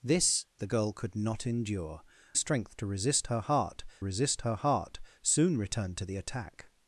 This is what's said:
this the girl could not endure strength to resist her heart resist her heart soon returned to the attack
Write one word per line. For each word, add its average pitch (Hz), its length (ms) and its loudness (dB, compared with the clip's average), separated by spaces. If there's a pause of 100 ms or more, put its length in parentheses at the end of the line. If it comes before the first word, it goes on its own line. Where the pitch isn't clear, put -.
this 156 440 4 (100)
the 104 100 -4
girl 107 280 2
could - 220 -6
not 107 300 -2
endure 101 580 -2 (300)
strength - 440 0
to 107 80 -4
resist 101 400 0
her 117 140 0
heart 123 440 0 (160)
resist 98 400 0
her 113 140 0
heart 117 440 0 (220)
soon 160 360 4
returned 98 420 -2
to 101 60 -4
the 95 120 -6
attack - 520 -8 (180)